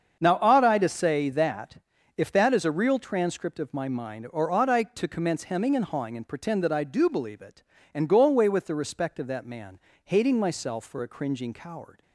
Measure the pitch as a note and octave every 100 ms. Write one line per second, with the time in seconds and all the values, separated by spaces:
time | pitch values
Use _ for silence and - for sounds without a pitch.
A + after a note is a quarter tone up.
0 | _ _ E3 F#3 G#3+ C4+ A#3+ G#3+ F3+ -
1 | E3+ D3 C#3+ C3 D#3+ G#2 A#2 - _ _
2 | _ - D#3+ G3 A3+ A#3 D#3+ D3+ B3 C4+
3 | - G3 F3 - F3 - D3 C#3 C3+ B2
4 | A2+ A2 A2+ D#3 D#3+ F#3 C4 A#3+ G#3 -
5 | F#3 - E3+ D#3 - F3+ A#3+ C#4 F#3+ D3+
6 | A2+ A#2 A2 C#3+ - G#3 E3+ D3+ D3 F3+
7 | E4+ G#3+ A2+ G#2 G2 _ _ _ _ -
8 | D3+ G3+ D4 C4 G#3 G3 - D3+ C#3 -
9 | E3 - B2+ C3 B2 A#2+ G2 F#2 _ _
10 | _ F#3+ B3 A#3+ G3 - C3+ A2+ - C3
11 | A#2+ - C#3 C3 B2 A2 E3+ D#3+ - -
12 | _